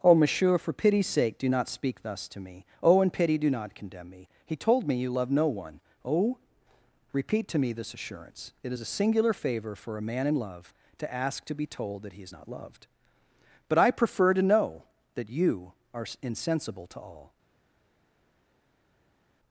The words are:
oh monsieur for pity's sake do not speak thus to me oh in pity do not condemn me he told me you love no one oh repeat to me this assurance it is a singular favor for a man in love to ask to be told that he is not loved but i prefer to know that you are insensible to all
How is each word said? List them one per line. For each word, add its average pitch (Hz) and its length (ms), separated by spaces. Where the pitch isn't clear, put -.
oh 175 120
monsieur 175 420
for 165 160
pity's 208 340
sake 120 300
do 131 100
not 127 220
speak - 320
thus 101 280
to - 100
me 92 260
oh 185 200
in 190 100
pity 160 260
do 151 120
not 113 260
condemn 92 340
me 92 180
he - 100
told 233 320
me 139 80
you 123 160
love 123 180
no 147 180
one 87 320
oh 180 360
repeat 208 360
to 160 100
me 123 140
this 113 200
assurance - 600
it 123 100
is 123 100
a 110 40
singular 220 480
favor 113 420
for 110 220
a 107 40
man 123 260
in 151 80
love 95 380
to - 140
ask 131 320
to 156 100
be 147 120
told 101 360
that 101 100
he 95 100
is 90 100
not 87 180
loved - 380
but 160 100
i 214 120
prefer 190 440
to 190 80
know 190 420
that 110 160
you 117 420
are 117 120
insensible 113 680
to - 120
all 82 320